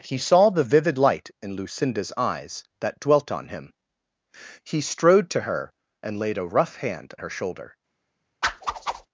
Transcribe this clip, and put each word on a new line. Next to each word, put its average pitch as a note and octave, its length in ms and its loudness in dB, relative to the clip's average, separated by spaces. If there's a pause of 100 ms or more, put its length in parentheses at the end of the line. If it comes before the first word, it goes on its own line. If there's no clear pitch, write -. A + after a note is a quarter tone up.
He C3+ 140 -6
saw F#3 320 6
the F3 140 2
vivid D3 340 4
light B2+ 320 2 (140)
in G2 120 -8
Lucinda's G2+ 600 -4
eyes F2 460 -6 (160)
that - 200 -4
dwelt C#3+ 320 2
on C2+ 180 -6
him. D#2 220 -12 (920)
He D#3 180 -4
strode F3 480 4
to A#2 120 -2
her E2+ 320 -6 (280)
and G#2 160 -6
laid G#2+ 220 -4
a F2+ 80 -4
rough B2+ 300 0
hand F2 420 -8
her E2+ 100 -10
shoulder. - 480 -10 (1400)